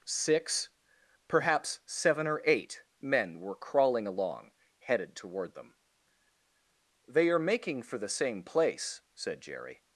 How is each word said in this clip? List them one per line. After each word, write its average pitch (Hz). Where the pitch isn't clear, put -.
Six, -
perhaps 156
seven 156
or 156
eight, 127
men 107
were 95
crawling 127
along, 90
headed 101
toward 90
them. -
"They 160
are 170
making 165
for -
the 101
same 113
place," -
said 76
Jerry. 65